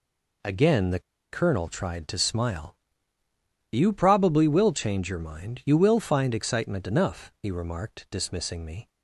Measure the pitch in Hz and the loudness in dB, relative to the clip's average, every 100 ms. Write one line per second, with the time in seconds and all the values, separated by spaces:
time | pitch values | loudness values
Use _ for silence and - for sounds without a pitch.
0 | _ _ _ _ 104 95 156 127 90 90 | _ _ _ _ -8 2 4 4 2 -2
1 | _ _ _ - 175 110 82 - 92 85 | _ _ _ -2 2 2 -2 -6 -6 -6
2 | 78 98 - 110 120 87 76 _ _ _ | -8 -4 -2 0 -2 -4 -10 _ _ _
3 | _ _ _ _ _ _ _ 113 202 202 | _ _ _ _ _ _ _ 0 2 4
4 | 180 202 185 151 156 151 220 143 110 98 | 4 6 4 4 4 4 2 0 -2 -2
5 | 87 90 82 78 95 123 - 151 202 226 | -2 -6 -8 -10 -10 -6 2 4 6 4
6 | - 143 131 113 - 117 - 98 95 120 | 2 0 0 -2 -2 -2 -2 -6 -2 0
7 | 190 - - _ 104 87 85 85 110 - | 0 -4 -20 _ -6 -6 -6 -6 -8 -12
8 | - 98 - 90 - 87 80 92 - _ | -10 -8 -6 -6 -6 -8 -10 -12 -16 _